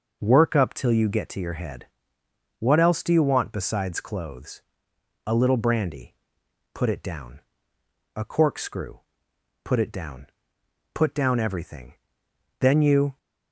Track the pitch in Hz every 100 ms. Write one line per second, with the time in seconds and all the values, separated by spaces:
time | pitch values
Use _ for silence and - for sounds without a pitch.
0 | _ _ 104 131 160 151 127 - 127 117
1 | 107 101 85 101 85 78 82 62 - _
2 | _ _ _ _ _ _ 117 151 170 170
3 | - 170 139 131 120 104 - 107 95 87
4 | - 98 80 64 76 - _ _ _ _
5 | _ _ - 117 127 127 120 117 92 71
6 | 60 _ _ _ _ _ _ - 120 90
7 | - 80 62 69 _ _ _ _ _ _
8 | _ - 107 - 156 - - 95 65 53
9 | _ _ _ _ _ _ - 123 101 92
10 | 78 67 69 _ _ _ _ _ _ -
11 | 156 - 135 120 110 92 78 73 60 _
12 | _ _ _ _ _ _ 127 151 147 143
13 | 143 - _ _ _